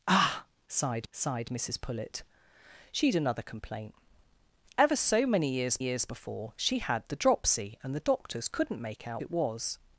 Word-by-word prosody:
"Ah!" - - +5 0.2
sighed 115 -2 -1
sighed 125 -6 -3
Missus 120 -1 -2
Pullet, - - -7 0.7
"she'd 285 - +3
another 130 -8 0
complaint 110 -1 -11 0.8
ever 295 +3 +7
so 230 0 +6
many 170 - +2
years 125 -2 +3
years 125 -2 +1
before 110 +1 -10
she 255 - +1
had - - -2
the - - -5
dropsy, 115 - +3
and 135 +1 -6
the 150 - -6
doctors 125 - 0
couldn't 320 - -3
make 110 -2 -9
out 115 -1 -7
it - - -8
was. 150 -10 -2
125 Hz, 155 wpm, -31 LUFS, -, 0.8 s, ever